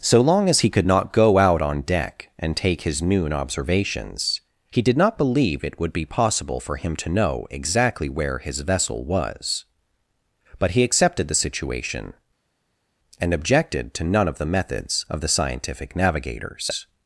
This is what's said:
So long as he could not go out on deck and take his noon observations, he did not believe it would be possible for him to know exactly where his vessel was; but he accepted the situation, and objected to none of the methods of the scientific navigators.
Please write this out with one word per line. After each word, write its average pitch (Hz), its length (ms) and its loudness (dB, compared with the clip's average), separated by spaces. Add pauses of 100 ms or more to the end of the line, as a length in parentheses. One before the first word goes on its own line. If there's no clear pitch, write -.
So - 160 6
long 185 300 4
as - 120 4
he 113 100 4
could 92 160 2
not 95 260 4
go 110 260 6
out 90 240 4
on 73 200 0
deck - 480 -4 (100)
and 80 160 -2
take 90 260 0
his 76 200 -2
noon 87 320 0
observations, 73 1040 -4 (320)
he 127 100 2
did 120 140 4
not 180 220 2
believe 123 440 2
it 76 160 -8
would 82 140 -2
be 82 140 -2
possible 73 560 -2
for 73 160 -6
him 80 200 -4
to - 140 -6
know 82 400 0
exactly 80 560 -2
where 69 300 -2
his 69 240 -8
vessel 71 420 -2
was; 73 640 -4 (920)
but 92 140 0
he 123 140 4
accepted 120 420 2
the - 80 -2
situation, 62 800 -4 (1080)
and 87 120 0
objected 78 600 0
to - 80 -6
none 92 240 2
of 71 120 -4
the 78 120 -4
methods 64 580 -4
of 78 120 -4
the 76 80 -4
scientific 69 680 -4
navigators. 76 920 -4 (180)